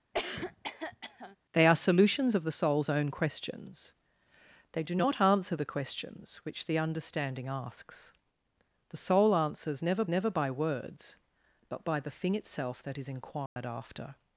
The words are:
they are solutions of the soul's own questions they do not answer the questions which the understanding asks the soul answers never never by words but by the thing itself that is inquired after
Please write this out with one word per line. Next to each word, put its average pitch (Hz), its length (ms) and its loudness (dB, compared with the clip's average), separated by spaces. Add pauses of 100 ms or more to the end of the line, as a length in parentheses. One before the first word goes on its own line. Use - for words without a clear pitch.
(1500)
they 160 140 8
are 165 100 8
solutions 208 580 4
of 170 80 2
the 160 100 -2
soul's 147 360 2
own 147 220 2
questions - 800 -6 (800)
they 165 100 -2
do 175 120 -4
not 214 260 2
answer 190 360 6
the 143 80 -2
questions - 800 -6
which - 240 -8
the 160 120 0
understanding 147 720 -2
asks - 640 -10 (760)
the 160 60 -10
soul 202 380 6
answers 156 480 0
never 185 260 0
never 185 220 0
by 147 220 0
words 139 680 -4 (520)
but - 140 -8
by 156 160 0
the 131 120 -6
thing 185 240 -2
itself 135 480 -6
that 139 140 -8
is 131 120 -8
inquired 131 560 -8
after 120 500 -10 (220)